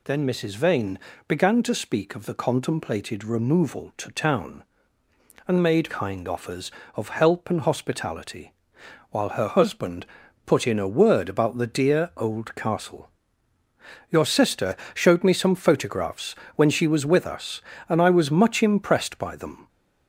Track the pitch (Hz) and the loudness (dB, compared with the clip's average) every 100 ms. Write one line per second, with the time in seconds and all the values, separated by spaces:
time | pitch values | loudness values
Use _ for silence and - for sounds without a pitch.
0 | - 143 135 113 107 101 165 151 104 95 | -4 -2 -2 -4 -8 0 2 2 -2 -8
1 | - - _ 151 185 240 220 120 - 107 | -14 -20 _ 2 4 4 0 -4 -2 -4
2 | 95 113 110 113 - 123 127 160 - 107 | -4 -12 -10 -4 0 0 0 -4 -4 -6
3 | - 104 104 117 120 175 143 - 82 - | -4 -8 -4 -2 2 2 0 -4 -14 -14
4 | - - 156 127 69 69 _ _ _ _ | -12 -2 0 0 -4 -16 _ _ _ _
5 | _ _ _ - - 180 170 165 160 - | _ _ _ -14 0 2 4 2 0 -6
6 | 98 92 90 87 - 90 90 - - - | -6 -6 -8 -8 -8 -10 -12 -16 -12 -10
7 | 104 - 160 175 - 175 151 139 - 123 | -8 2 2 2 -2 -2 0 -2 -6 -6
8 | 95 82 - 90 - _ _ _ - - | -6 -8 -12 -16 -18 _ _ _ -20 -20
9 | _ 107 104 - 107 - 196 - 92 87 | _ -6 -4 -4 0 2 2 0 -8 -8
10 | - - - _ - 147 123 107 98 117 | -14 -20 -20 _ 0 0 2 -2 -2 4
11 | 220 135 90 98 113 120 117 123 135 151 | 4 4 0 -2 -2 -2 -4 0 2 2
12 | 170 - 113 110 110 - 113 101 - - | -2 -4 -4 -4 -10 -6 -4 -4 -6 -16
13 | - _ _ _ _ _ _ _ - - | -20 _ _ _ _ _ _ _ -20 -20
14 | _ 160 147 - 247 - 95 - - - | _ 2 2 2 2 2 -4 -4 -12 2
15 | 180 175 190 175 185 180 - 143 101 95 | 4 6 4 2 0 2 2 2 0 -6
16 | 82 - - - - - 151 - 160 156 | -6 -8 -14 -14 -12 2 2 4 0 0
17 | 139 175 80 - - - - - - 170 | 2 0 0 -10 -12 -14 -16 -20 -2 4
18 | 180 175 143 156 226 - 214 202 - 156 | 6 6 4 4 4 4 2 2 2 0
19 | - - 87 76 76 - - _ _ _ | 0 -8 -10 -8 -12 -14 -20 _ _ _